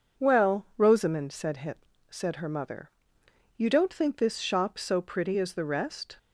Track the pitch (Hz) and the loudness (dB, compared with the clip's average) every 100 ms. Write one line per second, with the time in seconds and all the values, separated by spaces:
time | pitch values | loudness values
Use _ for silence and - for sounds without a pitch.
0 | _ _ 269 247 196 196 - - 214 220 | _ _ 4 4 4 0 -6 4 6 6
1 | 165 160 139 - 160 139 147 - _ _ | 4 -2 -6 -6 -6 -6 -10 -12 _ _
2 | _ - 180 147 160 151 131 110 - _ | _ -6 -6 -4 -6 -6 -6 -12 -14 _
3 | _ _ _ _ _ - 226 277 381 - | _ _ _ _ _ -4 2 2 2 0
4 | 302 - 226 - - 190 196 - - 180 | -2 0 -2 -2 -2 0 -2 -4 -2 -2
5 | 175 - 175 196 185 180 151 147 277 - | -2 -4 -2 -2 -2 -4 -4 -2 -4 -8
6 | - - _ | -16 -18 _